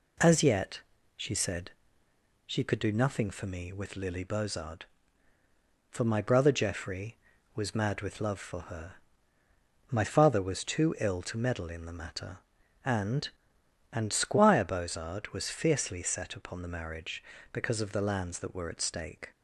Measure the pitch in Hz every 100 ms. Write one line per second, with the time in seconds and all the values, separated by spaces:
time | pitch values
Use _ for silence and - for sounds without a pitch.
0 | _ - 170 165 147 101 - - _ _
1 | _ - - 104 - 87 92 - _ _
2 | _ _ _ _ - - 127 113 110 104
3 | 139 - 104 - 101 92 87 95 95 98
4 | 95 90 92 104 104 - 78 85 - _
5 | _ _ _ _ _ _ _ _ _ -
6 | 117 107 101 127 143 131 104 - - 92
7 | 107 - _ _ _ - 101 110 107 98
8 | 95 - 107 98 - 87 - 85 87 -
9 | _ _ _ _ _ _ _ _ _ 117
10 | 101 - 151 107 92 90 - - 160 -
11 | 107 90 - 113 123 120 85 85 82 85
12 | 85 - 98 90 _ _ _ _ 135 113
13 | 98 139 - _ _ _ _ _ _ 113
14 | 107 - - 202 214 160 92 90 87 87
15 | 80 98 - 98 - - 160 143 - 90
16 | - - 92 95 - 92 87 85 80 80
17 | 82 - - - - 117 - 110 104 104
18 | 104 98 90 87 95 90 82 - - -
19 | 80 - - _